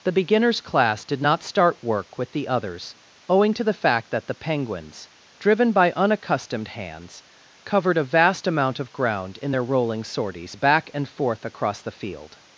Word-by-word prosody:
The 185 - 0
beginners' 215 +5 +3
class 105 0 +1
did 145 -2 -4
not 150 +3 +2
start 175 -1 +3
work 110 -5 -4
with 125 -1 -6
the 145 -3 -5
others, 105 -9 -5 0.3
owing 205 +4 +5
to 240 - -4
the 215 -2 +1
fact 115 - +1
that 115 - -4
the - - -4
Penguins, 125 - -6 0.3
driven 225 +3 +4
by 185 -4 +5
unaccustomed 160 - -1
hands, 90 -6 -13 0.4
covered 185 -3 +2
a 160 - +3
vast 165 +8 +3
amount 135 -7 0
of 130 -4 -7
ground 100 -7 -3
in 140 - -3
their 130 -2 0
rolling 120 -3 -1
sorties 90 -3 -7
back 145 +9 +3
and 145 -1 -4
forth - - -4
across - - -5
the - - -9
field. - - -13
140 Hz, 175 wpm, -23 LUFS, 110-180 Hz, 0.4 s, owing